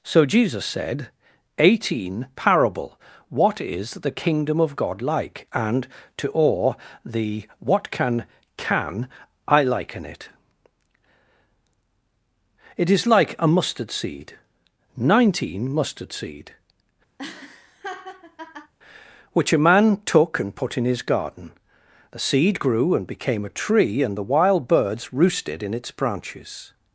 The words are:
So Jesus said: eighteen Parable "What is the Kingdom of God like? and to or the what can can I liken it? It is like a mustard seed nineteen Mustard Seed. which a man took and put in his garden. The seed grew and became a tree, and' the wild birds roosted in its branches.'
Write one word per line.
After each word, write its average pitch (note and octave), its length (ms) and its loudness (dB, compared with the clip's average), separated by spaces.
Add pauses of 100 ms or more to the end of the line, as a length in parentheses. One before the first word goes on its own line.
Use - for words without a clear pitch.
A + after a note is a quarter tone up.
So D#3+ 220 4
Jesus D3 400 0
said: G2 440 -6 (500)
eighteen C3 760 2
Parable A2+ 640 0 (320)
"What F3+ 300 0
is G2 340 -6
the D3 180 -4
Kingdom D#3 480 -2
of C#3+ 160 0
God G2 260 -4
like? C#3 500 -6
and B2 360 -2 (300)
to C#3 100 -4
or B2+ 480 2 (280)
the G#2+ 420 -4 (120)
what E3+ 320 -2
can A#2+ 340 -2 (320)
can A#2 520 -4 (400)
I D3+ 160 4
liken G2+ 400 -4
it? - 240 -16 (2500)
It E3+ 140 0
is G3 180 4
like G#3 320 4
a E3 80 4
mustard D#3 420 0
seed - 480 -8 (580)
nineteen C3 720 2
Mustard C3+ 440 -4
Seed. D2 400 -12 (2750)
which E3 200 2
a D#3 60 4
man F#3+ 460 6
took E3+ 340 4
and G2 160 -4
put - 220 -6
in A#2+ 80 0
his B2 180 -2
garden. F2+ 480 -4 (600)
The - 80 -14
seed E3+ 420 2
grew C3+ 360 2
and G2 120 -2
became G#2+ 380 -4
a - 120 -12
tree, C#3+ 460 2
and' G#2 140 0
the G#2 120 -6
wild D#3+ 380 2
birds A2+ 460 0
roosted B2 500 0
in G2+ 100 -4
its A#2 200 -8
branches.' - 800 -6 (220)